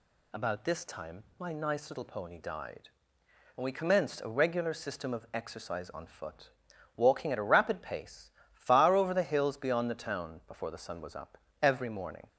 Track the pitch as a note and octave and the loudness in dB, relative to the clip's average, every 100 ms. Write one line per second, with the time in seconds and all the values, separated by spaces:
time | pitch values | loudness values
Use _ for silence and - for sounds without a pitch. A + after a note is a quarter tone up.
0 | _ _ _ G#2+ A#2 G#2+ - E3+ - - | _ _ _ -4 -2 -2 -2 -4 -6 -12
1 | E2 F2 - _ F3 D3+ D3+ D3 D3 C#3 | -10 -12 -16 _ -8 -4 -2 -4 -6 -10
2 | - G#2+ E2+ E2+ E2+ D#2 B1+ - - _ | -8 -8 -10 -10 -8 -6 -8 -12 -20 _
3 | _ _ _ _ _ - C3 C3 E3 G3+ | _ _ _ _ _ -6 -6 -4 2 2
4 | C#3 - A2 A#2 E3 F3 E3 D3+ C#3+ - | 2 -6 -6 2 2 2 -4 -4 -8 -8
5 | C3 A#2 - A#2 - - - F2 F2+ D2+ | -6 -6 -6 -8 -8 -14 -6 -8 -6 -14
6 | E2+ - D2+ - - _ _ - - - | -14 -12 -12 -12 -20 _ _ -20 -20 6
7 | B2 C3+ D#3+ A#2 G#2 E3 A#3 - - E2+ | 6 6 0 -2 6 6 6 -4 -4 -8
8 | D#2+ - - _ _ _ - C3 D#3+ G3 | -8 -20 -20 _ _ _ 6 8 8 6
9 | F#3 F#3 D3 D3 C#3+ C3+ C3 A#2+ A#2+ A2+ | 4 0 2 2 2 0 -2 0 0 -4
10 | - G2 E2 E2 - - E2 D#2+ - E2+ | -4 -4 -4 -10 -16 -8 -8 -8 -10 -10
11 | D2+ - - - _ _ D3 B2+ B2 G#2+ | -8 -10 -12 -18 _ _ 2 2 -4 -6
12 | F2 D#2+ - | -8 -10 -16